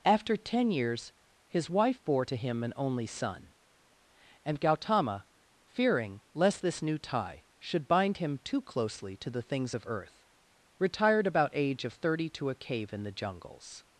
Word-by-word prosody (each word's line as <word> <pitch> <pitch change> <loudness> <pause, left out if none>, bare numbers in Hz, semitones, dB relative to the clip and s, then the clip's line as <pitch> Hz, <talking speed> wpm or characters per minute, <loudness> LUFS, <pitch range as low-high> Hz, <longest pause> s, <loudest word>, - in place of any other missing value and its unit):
After 215 +1 +5
ten 235 +3 +1
years, 120 - -1 0.3
his 170 -5 -1
wife 220 +8 +3
bore 135 -4 +2
to 130 +1 -4
him 120 -2 -3
an 120 0 -3
only 130 -4 -1
son; 105 - -6 0.9
and 150 -1 -2
Gautama, 155 - +3 0.4
fearing 115 - +1
lest 185 +6 +4
this 175 -4 -1
new 155 -1 0
tie 125 - -5
should 165 -7 -2
bind 195 +3 +5
him 155 -5 -2
too 275 - -2
closely 105 - -4
to 135 - -8
the 120 -1 -4
things 130 0 -3
of - - -5
earth, - - -8 0.5
retired 215 +3 +5
about 160 -6 +4
age 140 -3 0
of 115 - -7
thirty 160 -1 0
to 140 -2 -3
a - - -3
cave 110 -6 -5
in 105 -1 -6
the 105 - -7
jungles. 95 -3 -10
145 Hz, 165 wpm, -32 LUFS, 120-185 Hz, 0.9 s, After